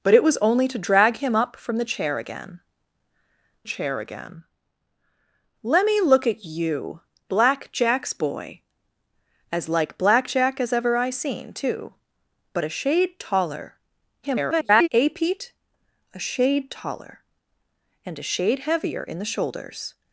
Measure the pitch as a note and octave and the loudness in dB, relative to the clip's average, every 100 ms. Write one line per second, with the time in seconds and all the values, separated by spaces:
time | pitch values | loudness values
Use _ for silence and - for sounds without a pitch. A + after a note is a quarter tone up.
0 | G3 A3+ D#4 - G#3+ A#3+ B3+ A#3 E3+ G3 | 8 8 8 4 2 4 0 -2 2 4
1 | A3 A3+ C4+ A3 B3 - - A3+ A#3 - | 4 2 0 0 0 -4 -6 -4 -4 -4
2 | D#3 C3 A2+ E2+ - E3+ _ _ _ _ | -2 -2 -4 -10 -12 -16 _ _ _ _
3 | _ _ _ _ _ _ - - D3 B2+ | _ _ _ _ _ _ -14 -6 -4 -4
4 | G#2+ G#2+ - E3 _ _ _ _ _ _ | -8 -12 -12 -16 _ _ _ _ _ _
5 | _ _ _ _ _ _ A3 E4 G#4+ G#4+ | _ _ _ _ _ _ 0 2 4 2
6 | E4+ C4 B3 - E3 D#3 E3 D3 D#2+ E3 | 4 4 4 -2 -8 -4 -2 -2 -4 -10
7 | _ _ _ F#3+ B3 C#4 - - A#3 C4 | _ _ _ 2 2 0 -8 -2 0 0
8 | - - D3 - - - _ _ _ _ | -6 -4 -4 -4 -12 -16 _ _ _ _
9 | _ _ _ _ _ E3+ D#3 E3 D#3 - | _ _ _ _ _ -6 0 0 0 0
10 | F#3+ A#3 B3+ C4 B3+ C4 B3 A#3+ A#3+ A#3+ | 4 4 2 0 0 0 -2 0 0 0
11 | B3+ C4 D4+ G#3 - - G#3+ F#3+ - _ | -2 -4 -6 -6 -8 -6 -4 -4 -8 _
12 | _ _ _ _ _ F3 D#3 - C4+ E4+ | _ _ _ _ _ -6 -4 -4 0 2
13 | F#4 _ - F#3+ F3 D3 - _ _ _ | 0 _ -2 0 0 -6 -12 _ _ _
14 | _ _ C#4 B3+ C#4 E4 - E4 E4+ A#3 | _ _ -4 -2 0 0 4 4 6 2
15 | D4 - E4 F#4+ - _ _ _ _ _ | 2 0 -2 -2 -10 _ _ _ _ _
16 | _ F#3 - - B3+ C#4+ C4+ - D#3 A#2+ | _ -12 -8 2 2 2 -2 -10 -8 -8
17 | - - _ _ _ _ _ _ _ _ | -12 -20 _ _ _ _ _ _ _ _
18 | - D#3+ - - F#3 C4 D4+ D#4+ - - | -12 -10 -6 0 0 0 -2 -2 -2 -6
19 | - E3 G#3+ - D3+ - G1+ - - _ | -8 -8 -6 -2 -4 -4 -12 -14 -14 _
20 | _ | _